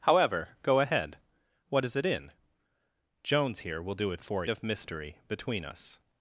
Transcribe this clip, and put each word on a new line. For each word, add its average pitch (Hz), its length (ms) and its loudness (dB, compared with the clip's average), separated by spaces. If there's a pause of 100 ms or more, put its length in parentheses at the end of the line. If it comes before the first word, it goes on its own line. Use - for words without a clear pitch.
However, 143 480 4 (140)
go 135 160 6
ahead; 135 380 0 (520)
what 135 160 2
is 120 100 -6
it 135 100 0
in? 85 260 -2 (920)
Jones 143 360 2
here 82 220 -6
will 92 140 -4
do 101 160 0
it 87 100 -6
for 95 280 -4
of 110 140 -4
mystery 82 560 -6 (100)
between 104 360 -4
us. - 340 -12 (220)